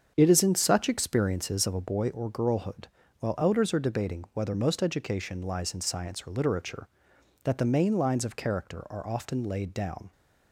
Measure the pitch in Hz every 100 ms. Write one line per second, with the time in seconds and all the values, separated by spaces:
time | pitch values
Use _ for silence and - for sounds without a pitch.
0 | _ - 156 175 196 180 - 208 - 240
1 | - 120 98 92 - 98 - 92 90 101
2 | 117 - 117 104 120 113 101 - - _
3 | _ _ 113 - 170 214 214 165 135 113
4 | 98 85 87 - 104 101 131 - 180 156
5 | - 98 - 92 92 90 87 92 - 90
6 | 87 92 - 101 143 92 - - - _
7 | _ _ _ _ - 131 120 139 190 214
8 | 131 127 113 - 117 98 - - - 104
9 | - 113 - 127 110 98 95 95 95 -
10 | 95 _ _ _ _